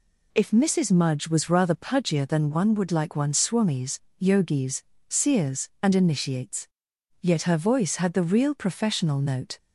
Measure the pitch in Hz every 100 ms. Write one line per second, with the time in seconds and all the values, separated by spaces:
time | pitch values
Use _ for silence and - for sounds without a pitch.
0 | _ _ _ - 202 214 320 - 254 180
1 | 170 151 165 160 156 175 180 160 - 269
2 | - 147 135 156 151 156 208 214 180 165
3 | 151 151 147 143 - 233 202 131 131 -
4 | _ _ 190 202 175 147 131 - _ _
5 | _ - 285 262 139 135 - _ 196 185
6 | 180 143 - 127 - - - _ _ _
7 | _ _ 175 165 175 165 190 262 175 -
8 | 175 185 170 214 285 285 190 - 214 -
9 | 165 139 139 127 165 - _